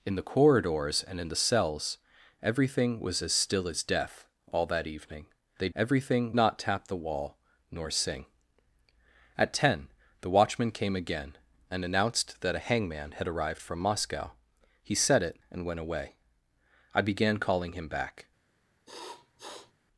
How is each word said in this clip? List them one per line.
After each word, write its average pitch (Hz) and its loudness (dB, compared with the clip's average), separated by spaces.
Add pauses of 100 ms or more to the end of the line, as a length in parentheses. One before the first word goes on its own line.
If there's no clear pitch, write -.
In 98 -2
the 90 -4
corridors 90 4
and 90 -8
in 85 -6
the 78 -4
cells 82 0 (420)
everything 123 2
was 92 -2
as 85 -2
still 95 2
as 82 -4
death - -2 (260)
all 85 2
that 82 -2
evening. 76 -12 (320)
They 95 0
everything 123 2
not 113 4
tap 98 -2
the 98 -4
wall 76 -6 (360)
nor 80 -6
sing. 73 -4 (1080)
At - 2
ten 92 2 (340)
the 92 -4
watchman 107 6
came 101 -2
again 80 -4 (320)
and 92 -4
announced 95 0
that 87 0
a 80 -6
hangman 80 -2
had - -6
arrived 80 -4
from 85 -8
Moscow. 95 -2 (520)
He 107 -4
said 113 4
it - -6 (100)
and 87 -8
went 85 -4
away. 80 -6 (800)
I 104 4
began 104 2
calling 90 0
him 82 -8
back. 67 -8 (1700)